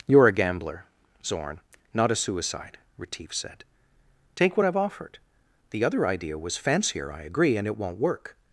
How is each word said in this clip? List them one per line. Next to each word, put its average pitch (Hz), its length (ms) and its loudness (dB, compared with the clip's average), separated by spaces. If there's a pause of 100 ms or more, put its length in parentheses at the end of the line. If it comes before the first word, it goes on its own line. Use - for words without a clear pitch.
"You're 135 200 10
a 104 60 6
gambler, 90 520 -2 (380)
Zorn, 78 380 -6 (320)
not 113 180 2
a 113 40 0
suicide," - 640 -6 (200)
Retief - 360 -14
said. - 300 -10 (720)
"Take 185 220 2
what 208 80 4
I've 185 140 2
offered. - 420 -6 (520)
The 110 140 0
other 170 220 0
idea 82 320 -4
was 87 180 -6
fancier, 135 560 -2
I 78 100 -12
agree, 117 340 0
and 101 100 -2
it 107 100 -4
won't 95 220 -6
work." - 380 -4 (160)